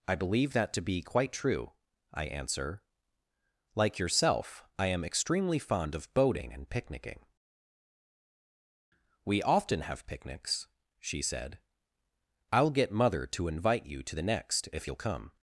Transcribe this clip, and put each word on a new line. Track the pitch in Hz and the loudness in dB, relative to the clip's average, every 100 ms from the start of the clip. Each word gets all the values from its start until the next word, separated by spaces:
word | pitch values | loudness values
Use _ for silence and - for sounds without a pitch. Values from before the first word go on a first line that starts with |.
| - | -2
"I | |
believe | 90 92 113 139 | 0 2 2 4
that | 127 107 | 2 0
to | - | -2
be | 87 90 | -2 -2
quite | - 123 135 | 0 0 0
true," | - 139 78 - _ _ _ _ | -2 0 0 -4 _ _ _ _
I | - | -6
answer. | 76 71 67 - 69 101 _ _ _ _ _ _ _ _ _ | -6 -4 -4 -4 -4 -6 _ _ _ _ _ _ _ _ _
"Like | 107 107 - | 2 2 2
yourself, | 87 - 165 62 - - - - | 0 4 4 2 -2 -16 -14 -2
I | 95 | 0
am | 90 | 0
extremely | 82 - - 180 185 156 | -2 -2 0 2 2 0
fond | - 101 78 | 0 0 0
of | 76 - | -4 -2
boating | - 135 - 58 | 4 4 2 -6
and | 65 67 | -12 -6
picnicking." | 120 - - - - _ _ _ _ _ _ _ _ _ _ _ _ _ _ _ _ _ _ _ _ | -6 -4 -10 -10 -14 _ _ _ _ _ _ _ _ _ _ _ _ _ _ _ _ _ _ _ _
"We | - 104 | 0 2
often | - 180 - 87 | 4 2 2 -2
have | 73 69 - | -2 -8 -8
picnics," | 67 - 67 - - - _ _ _ | -10 -8 -10 -4 -6 -6 _ _ _
she | - 76 | -6 -4
said. | - 64 65 - _ _ _ _ _ _ _ _ _ | -2 -4 -8 -12 _ _ _ _ _ _ _ _ _
"I'll | 117 156 | 4 6
get | 135 123 | 4 2
mother | 104 120 80 65 | 4 4 2 -4
to | - 85 | -2 -2
invite | 78 104 120 | 2 2 2
you | - 69 | -2 -10
to | 65 | -6
the | 78 | -2
next | 90 110 - - - | 0 -2 -2 -4 -2
if | 78 - | -6 -6
you'll | |
come." | 65 113 71 53 _ _ | -4 -4 -4 -8 _ _